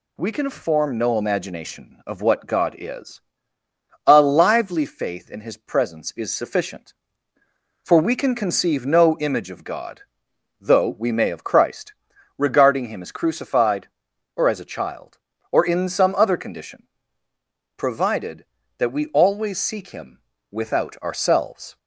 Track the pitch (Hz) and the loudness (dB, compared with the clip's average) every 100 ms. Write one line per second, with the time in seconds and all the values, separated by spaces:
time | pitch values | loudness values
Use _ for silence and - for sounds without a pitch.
0 | _ - 190 220 277 - - 151 151 117 | _ -8 -6 -4 -6 -6 -2 0 0 -2
1 | 120 113 104 101 92 85 80 - 62 - | 0 0 0 -2 -4 -10 -10 -14 -20 -18
2 | - 98 107 107 - 104 85 - 85 58 | -12 -2 0 0 0 -2 -2 -4 -12 -12
3 | - - _ _ _ _ _ _ _ _ | -14 -20 _ _ _ _ _ _ _ _
4 | - 151 143 147 185 233 190 170 143 _ | 6 6 6 4 4 4 0 -4 -4 _
5 | 104 87 - 107 110 107 _ 143 110 80 | -8 -8 -12 -12 -12 -14 _ -2 -2 -6
6 | - - 107 - 117 185 165 - _ _ | -12 -8 -8 -6 -4 -4 -4 -12 _ _
7 | _ _ _ _ _ _ _ _ - 165 | _ _ _ _ _ _ _ _ 2 4
8 | 180 247 269 247 196 - 175 143 123 165 | 4 0 -2 -2 -4 -2 -2 -2 2 4
9 | 165 160 151 131 92 82 80 76 55 52 | 4 2 -2 -4 -6 -14 -10 -8 -10 -14
10 | - _ _ _ _ _ 98 110 95 98 | -20 _ _ _ _ _ 2 4 4 -2
11 | 120 113 104 82 - 160 82 - - _ | -4 0 -2 -2 2 4 4 -2 -20 _
12 | _ _ _ - 139 127 139 135 120 104 | _ _ _ -4 2 6 6 4 -6 -10
13 | 90 - 165 156 139 127 113 101 - _ | -12 -4 -4 -4 -2 0 2 0 -6 _
14 | _ _ _ - 143 101 87 - 92 60 | _ _ _ 0 0 0 -8 -8 -8 -8
15 | 50 _ _ _ _ 143 175 175 185 185 | -20 _ _ _ _ 2 2 0 -2 2
16 | 190 185 202 180 110 80 - - _ _ | 0 2 0 0 -4 -12 -14 -20 _ _
17 | _ _ _ _ _ _ _ _ 131 113 | _ _ _ _ _ _ _ _ -6 -2
18 | 190 208 95 82 _ _ _ _ 120 139 | -2 -2 -6 -12 _ _ _ _ -2 -2
19 | 147 147 190 208 214 185 - 214 - 85 | 0 4 4 2 -6 -6 -6 -8 -12 -14
20 | 67 _ _ _ _ 104 110 127 80 - | -16 _ _ _ _ -6 -2 -2 -4 -6
21 | 87 - - 143 55 - - _ | -8 -4 2 2 0 -14 -20 _